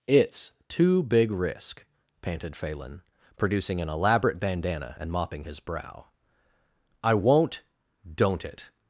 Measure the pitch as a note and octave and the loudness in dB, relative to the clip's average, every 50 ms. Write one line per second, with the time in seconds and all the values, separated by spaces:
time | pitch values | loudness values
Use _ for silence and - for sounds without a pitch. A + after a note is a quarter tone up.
0 | _ - C3+ C#3+ - - - - - - _ _ _ _ - - E3+ F3+ F#3 F#3 | _ 6 6 6 6 4 -2 -6 -6 -6 _ _ _ _ 0 2 4 4 4 2
1 | D#3+ A2+ A#2 A#2 A#2 A2 G#2 F2+ F2+ E2 - - - - - - - _ _ _ | 2 2 4 4 4 2 0 -2 -2 -4 -4 -6 -10 -12 -12 -12 -18 _ _ _
2 | _ _ _ _ - F2+ F2 D#2+ - E2 D2+ - - D#2 D#2 C#2+ C2 C2 D2 F2+ | _ _ _ _ -6 -6 -6 -6 -8 -10 -10 -8 -8 -8 -8 -8 -10 -12 -14 -16
3 | _ _ _ _ _ _ _ - A2+ F#2+ G2+ G2 - - F#2+ F2 E2 D#2 D#2 D#2 | _ _ _ _ _ _ _ -2 0 2 2 0 0 0 -2 -2 -2 -2 -2 0
4 | F2+ G#2 A2+ A2+ C3 A#2 D2 E2+ G#2 G2 F#2 F2+ D#2+ F2 E2+ D2+ C2+ A#1+ - - | 2 4 4 4 2 0 0 0 -4 -2 -2 -2 -2 -4 -4 -4 -8 -10 -10 -10
5 | - E2 E2+ F2+ E2 - - D2+ D2 D2+ D2+ - _ - E2 D2 - - - - | -8 -4 -2 -2 -4 -4 -6 -12 -10 -12 -14 -12 _ -8 -8 -8 -8 -12 -16 -18
6 | - _ _ _ _ _ _ _ _ _ _ _ _ _ _ _ _ _ _ _ | -20 _ _ _ _ _ _ _ _ _ _ _ _ _ _ _ _ _ _ _
7 | - A2+ A2+ G#2 F#2 A#2+ C#3 D#3 E3 A#2 - - _ _ _ _ _ _ _ _ | 0 2 2 4 4 6 6 6 4 2 -2 -12 _ _ _ _ _ _ _ _
8 | _ F2+ D#2 - A2 G2 F#2+ E2 - D#2 - - - - _ _ _ | _ -16 0 2 2 2 2 -2 -6 -12 -14 -16 -20 -20 _ _ _